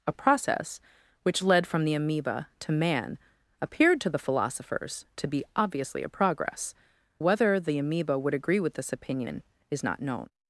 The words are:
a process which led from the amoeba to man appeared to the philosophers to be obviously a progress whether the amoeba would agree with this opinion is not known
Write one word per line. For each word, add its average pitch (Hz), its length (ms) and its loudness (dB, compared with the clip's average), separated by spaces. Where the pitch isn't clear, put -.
a - 40 -2
process - 680 0
which 180 200 0
led 180 240 6
from 160 180 2
the 156 80 2
amoeba 147 540 -2
to - 100 -4
man 151 480 0
appeared 320 400 2
to - 80 -2
the 143 100 4
philosophers - 840 -4
to - 120 -4
be 139 160 -2
obviously 180 460 -2
a - 80 -8
progress - 640 -2
whether 196 420 4
the 160 180 0
amoeba 151 400 0
would 143 160 0
agree 170 280 0
with 156 140 -2
this - 180 -6
opinion 131 500 -6
is 143 140 -4
not - 180 -4
known 131 260 -6